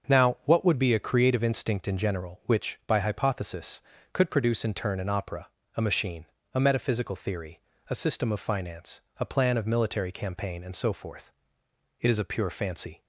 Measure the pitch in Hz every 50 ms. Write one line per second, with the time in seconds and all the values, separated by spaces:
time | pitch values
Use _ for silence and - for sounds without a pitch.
0 | _ - 139 131 127 123 127 _ _ - 165 175 - 180 156 120 131 127 113 107
1 | - - - 123 123 127 123 110 113 117 113 - - - 107 92 - 101 95 95
2 | 101 104 98 92 90 87 87 _ _ - 117 104 - - - _ _ - 110 104
3 | 92 107 104 - - 139 131 - 104 - - 87 - - - - _ - - -
4 | _ _ _ - 185 - - 147 117 120 113 - - 110 101 - - 107 98 95
5 | 95 101 101 101 - - - 80 80 _ _ _ _ _ _ - 113 107 - -
6 | - 95 85 82 80 _ _ _ _ _ _ 131 135 139 131 127 - - 120 107
7 | - - 98 - - 101 95 85 80 80 82 _ _ _ _ _ _ - 127 -
8 | - 165 - - - 113 107 101 - - 107 98 92 87 85 82 - - - -
9 | _ _ _ - - - - 139 131 127 123 120 101 110 117 120 113 107 - 110
10 | 95 92 - - - 95 90 - - 95 87 87 87 90 95 - - 117 98 -
11 | - 85 - - - - _ _ _ _ _ _ _ _ _ _ _ _ _ _
12 | - 123 117 104 104 _ - - 104 87 - - 107 95 87 - - 82 82 _
13 | _